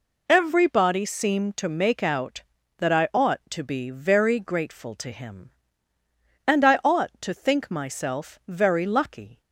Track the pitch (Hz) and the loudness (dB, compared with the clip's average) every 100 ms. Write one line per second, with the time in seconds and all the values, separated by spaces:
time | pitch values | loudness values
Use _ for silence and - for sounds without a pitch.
0 | _ _ - 349 330 339 349 226 185 185 | _ _ 2 4 4 2 4 4 2 0
1 | 208 - 208 196 202 - 180 156 202 240 | -4 -4 -2 -2 -4 -4 -6 -2 -2 0
2 | 180 143 127 - _ _ _ _ 170 160 | -2 -2 -4 -12 _ _ _ _ 0 2
3 | 160 226 262 143 _ - 143 135 127 131 | 2 0 0 -2 _ -12 -6 -6 -8 -6
4 | 151 202 220 233 190 175 156 - 123 107 | 2 4 4 0 -2 -4 -4 -10 -12 -10
5 | 123 110 120 95 - _ _ _ _ _ | -12 -12 -14 -14 -20 _ _ _ _ _
6 | _ _ _ _ - 294 269 269 294 339 | _ _ _ _ 2 6 6 6 4 2
7 | 208 _ - 175 - 285 - 165 135 - | 0 _ -10 -4 -2 -2 -2 -6 -6 -6
8 | 143 131 - - - 175 202 170 185 226 | -6 -6 -8 -18 -14 0 2 2 0 -2
9 | 302 - 104 117 _ | -2 -10 -18 -20 _